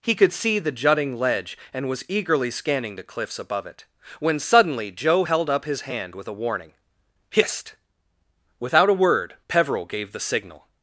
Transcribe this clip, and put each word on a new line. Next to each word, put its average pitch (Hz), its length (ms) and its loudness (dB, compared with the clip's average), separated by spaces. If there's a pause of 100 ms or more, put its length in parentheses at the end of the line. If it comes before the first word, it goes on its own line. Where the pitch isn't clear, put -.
He 226 140 0
could 196 180 6
see 220 240 -2
the 160 140 -2
jutting 139 460 0
ledge, 113 400 0 (140)
and 131 160 -4
was 131 200 -4
eagerly 160 420 0
scanning 117 460 -4
the 92 80 -12
cliffs - 340 -8
above 101 300 -6
it, - 180 -18 (340)
when 151 200 0
suddenly 147 520 4
Joe 156 340 0
held 165 260 0
up 139 160 -2
his 147 160 -4
hand 101 340 -8
with 98 140 -10
a 107 40 -8
warning 101 380 -6 (580)
"Hist!" - 460 0 (840)
Without 160 280 4
a 196 80 4
word 143 380 2 (140)
Peveril 139 380 0
gave 104 260 -8
the 104 80 -10
signal 95 480 -6 (140)